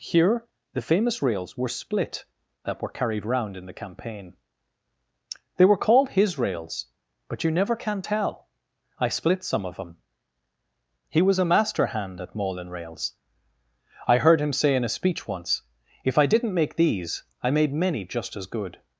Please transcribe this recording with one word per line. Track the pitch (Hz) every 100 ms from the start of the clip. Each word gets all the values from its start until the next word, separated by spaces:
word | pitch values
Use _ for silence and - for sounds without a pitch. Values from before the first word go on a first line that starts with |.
Here | - 165 175 233 - _ _
the | 127
famous | - 175 233 -
rails | 135 101 92 -
were | 127
split | - - 208 160 - - _ _ _
that | - 98
were | 107
carried | - 120 107 101
round | 123 107 95
in | 92
the |
campaign. | - 98 87 120 104 92 - _ _ _ _ _ _ _ _ _ - _ -
They | 185
were | 202
called | - 240 277
his | - 202 147
rails, | 110 87 80 - - _ _ _ _
but | 120
you | 160
never | 160 202 233
can | - 202
tell. | - 214 180 - _ _ _ _ _ _
I | 123
split | - 165 185
some | - 113
of | 95 87
'them. | 87 85 _ _ _ _ _ _ _ _ _ _ _
He | 156
was | 185 190
a | 175
master | 180 220 - 127
hand | 113 95 92
at | 90 107
maulin' | 98 90 87
rails. | 90 82 82 - _ _ _ _ _ _ _ _ - -
I | 123
heard | 139 160
him | 147
say | 139 147 131
in |
a | 120
speech | - 185 180 -
once, | 90 - - _ _ _ _
'If | - -
I | 143
didn't | 226 233
make | 180 151 -
these | 165 101 85 - _ _
I | 127
made | 151 151
many | 147 180 135
just | 95 120 107 104
as | 92
good.' | 113 95 - _